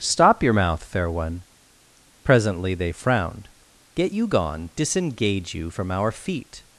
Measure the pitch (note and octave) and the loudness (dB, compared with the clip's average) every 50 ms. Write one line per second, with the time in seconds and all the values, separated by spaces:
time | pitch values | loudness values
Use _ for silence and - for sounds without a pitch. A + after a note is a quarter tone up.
0 | - - - - E3+ G3 A3+ - E3 B2+ A2 G#2 F#2 E2+ D#2+ D#2 - - - F#2+ | -2 -2 4 6 6 6 6 6 4 4 4 4 4 2 0 -2 -6 -4 -2 -2
1 | F2 E2+ E2 E2+ D#2+ D#2+ E2 F2+ F2 _ _ _ _ _ _ _ _ _ _ _ | -2 0 -2 -2 -4 -4 -6 -8 -12 _ _ _ _ _ _ _ _ _ _ _
2 | _ _ _ _ _ - C3+ A#2+ G#2+ A2 F#2 E2+ F#2 F#2+ F#2 F2 F2+ E2+ E2+ - | _ _ _ _ _ 4 4 6 4 2 -2 -2 -2 -2 -2 0 -2 -4 -4 -2
3 | - B2+ B2+ A2 F2 E2 G2 G2+ G2+ - - _ _ _ _ _ _ _ _ - | 0 0 0 2 0 -4 -6 -12 -18 -20 -20 _ _ _ _ _ _ _ _ -2
4 | F3+ F#3 G3 G#3 A#3 A3 D3+ G#2 F2 D2+ D2+ D#2 E2+ E2 _ - D#3 - - F#3+ | -2 -2 -2 -2 -2 0 0 0 0 0 -4 -6 -10 -10 _ -4 -4 -2 -2 -2
5 | F3+ D#3+ A#2+ - A#2 G#2 G2 G2 F2 - - E2+ E2 E2+ - - F#2+ F#2 F#2 F#2+ | -2 -2 -2 0 0 0 0 -2 -4 -8 -8 -8 -8 -8 -6 -6 -6 -4 -2 -2
6 | G2+ A2+ G#2+ - - - F#3 C3 - _ - - - _ _ | -2 -2 -2 -4 -6 -6 -6 -6 -8 _ -20 -20 -20 _ _